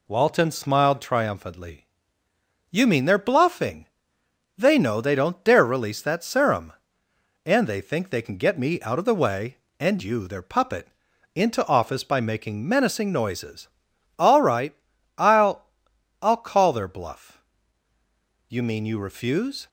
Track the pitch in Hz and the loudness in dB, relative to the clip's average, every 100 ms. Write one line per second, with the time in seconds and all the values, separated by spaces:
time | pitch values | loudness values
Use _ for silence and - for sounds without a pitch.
0 | _ 107 151 - 165 - - 139 143 143 | _ -2 0 0 -2 -2 -2 2 2 0
1 | - 120 110 98 95 87 87 76 _ _ | -2 -2 -2 -6 -12 -14 -16 -18 _ _
2 | _ _ _ _ _ _ _ 185 254 151 | _ _ _ _ _ _ _ 0 2 2
3 | 139 196 196 277 349 - 123 78 78 _ | 2 0 2 4 4 2 -8 -8 -20 _
4 | _ _ _ _ _ - 254 302 135 107 | _ _ _ _ _ 0 2 4 2 0
5 | 135 135 156 180 - 233 120 131 107 107 | 0 0 0 0 4 4 4 0 -4 -6
6 | 147 170 - 254 277 98 80 _ _ _ | -6 -6 -2 0 2 0 -4 _ _ _
7 | _ _ _ _ 151 226 123 98 - 156 | _ _ _ _ 0 0 0 -4 -6 -6
8 | 185 120 - 92 156 185 127 175 110 131 | -4 -6 -6 -2 -2 0 -4 -4 -4 -4
9 | 208 214 120 98 117 _ _ _ 160 202 | -2 0 0 -2 -8 _ _ _ -4 -2
10 | 98 117 90 98 - 247 - 90 - _ | -4 -6 -6 -12 -4 -4 -4 -6 -12 _
11 | _ _ _ 156 220 240 - 131 113 135 | _ _ _ -2 -2 -2 2 2 2 -6
12 | - 135 113 110 - 104 135 262 233 - | -4 -2 -2 -6 -8 -8 -2 0 0 -2
13 | 202 160 107 87 - - - _ _ _ | -4 -2 -4 -6 -12 -20 -20 _ _ _
14 | _ - 180 285 226 117 147 _ _ _ | _ 2 4 6 4 0 -4 _ _ _
15 | _ - 185 220 202 - _ _ _ _ | _ 0 4 6 4 0 _ _ _ _
16 | _ _ 202 226 - 196 185 117 95 95 | _ _ -2 -2 0 4 4 2 -6 -10
17 | 85 - - _ _ _ _ _ _ _ | -12 -14 -20 _ _ _ _ _ _ _
18 | _ _ _ _ _ 120 120 110 107 110 | _ _ _ _ _ -6 -4 -4 -4 -6
19 | 98 - 120 156 262 277 - | -8 -8 -4 -4 -4 -10 -16